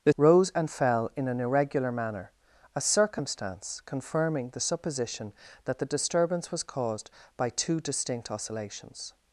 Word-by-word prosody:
The 150 - +7
rose 170 +6 +8
and 160 -3 -1
fell 120 -5 +2
in 135 -2 -2
an 125 0 -2
irregular 140 +1 +2
manner, 110 -5 -5 0.4
a - - -2
circumstance 135 - +1
confirming 140 -1 -2
the 125 - -10
supposition 125 - -2 0.3
that 130 - -3
the 145 - -1
disturbance 170 +5 +1
was 170 -2 -2
caused 110 -5 -5 0.2
by 125 -1 -1
two 160 +7 0
distinct 130 -5 -3
oscillations. 105 -1 -8
135 Hz, 140 wpm, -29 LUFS, 115-160 Hz, 0.4 s, rose